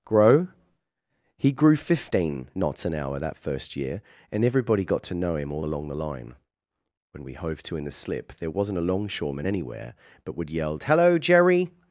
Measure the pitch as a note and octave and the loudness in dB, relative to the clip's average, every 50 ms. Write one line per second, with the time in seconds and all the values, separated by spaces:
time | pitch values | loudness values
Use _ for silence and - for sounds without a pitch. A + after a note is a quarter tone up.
0 | _ - G#2+ G#2+ G#2+ A2 C3 D#3+ F3+ F3+ - _ _ _ _ _ _ _ _ _ | _ 4 4 6 8 8 8 6 4 -2 -10 _ _ _ _ _ _ _ _ _
1 | _ _ _ _ _ _ _ _ - C#3 C3+ A#2+ D3 D#3 D#3 D3 - - E3+ D3+ | _ _ _ _ _ _ _ _ 0 0 2 6 6 6 6 6 2 -2 -2 -2
2 | - - - G2 F2 D#2 C#2+ C2 B1 - _ F#2 F#2 D2+ C#2+ - - F2+ D#2+ D2+ | 0 -2 0 0 0 0 -2 -6 -8 -8 _ -2 -2 0 -2 -2 -4 -4 -2 -2
3 | C#2+ C#2 C#2 C#2 D2+ D2+ - _ - D#2+ C#2 C2+ - - - C#2+ C#2 C2 D#2 G2 | -4 -4 -4 -4 -6 -6 -8 _ -6 -6 -4 -4 -6 -8 -6 -6 -4 -4 -6 -8
4 | _ _ - - _ _ - G#2+ A2+ B2 A#2+ C3+ A#2 A2+ A2 G2+ F#2 - F#2 - | _ _ -20 -20 _ _ -2 0 0 2 2 0 2 2 0 0 2 0 -2 -2
5 | - - F2+ F2 F2+ F2 E2 D2+ C#2+ C#2+ C#2+ D2+ D#2 D#2 D#2 D2 D2+ D2 C#2+ D2+ | -2 -4 -4 -2 -2 0 -2 -2 -4 -4 -4 -4 -4 -4 -4 -4 -6 -6 -6 -6
6 | D#2 D2+ C#2+ B1+ A#1 A1+ B1 _ _ _ _ _ _ _ _ _ _ _ _ _ | -6 -6 -6 -8 -12 -14 -18 _ _ _ _ _ _ _ _ _ _ _ _ _
7 | _ _ - D2+ C#2 C2+ C2 - F2 E2 D#2 - - - E2+ D#2 C#2+ C#2+ - - | _ _ -16 -14 -14 -12 -10 -8 -6 -6 -6 -6 -8 -8 -8 -6 -6 -4 -4 -4
8 | - - E2 B1 - - - _ E2 E2 D#2 F#2+ G2+ G#2 G2 F2 E2+ F2 F#2 G2 | -4 -4 -6 -6 -8 -12 -14 _ -10 -6 -4 -4 -4 -2 -2 -2 0 0 -2 -2
9 | G#2 G2+ - - E2+ D2 C#2 C#2+ D2+ F#2 G#2 F#2+ D2+ A#1+ A1+ G#1+ A1 A#1 - _ | -2 -6 -6 -6 -4 -6 -6 -4 -4 -4 -4 -4 -6 -8 -10 -12 -12 -14 -16 _
10 | _ - - _ _ - B1 D2+ E2+ D2 D#2+ D#2+ D#2 D#2 D#2 D2+ - C#3 D3+ E3 | _ -20 -20 _ _ -10 -8 -8 -6 -4 -2 -2 -2 -2 -4 -4 0 2 4 6
11 | F3 F3 F3 E3 C#3+ E3 F3 F3 F3 F3+ F3+ F3+ F3+ E3+ _ _ _ _ | 6 4 4 2 4 4 4 6 6 4 4 2 0 -4 _ _ _ _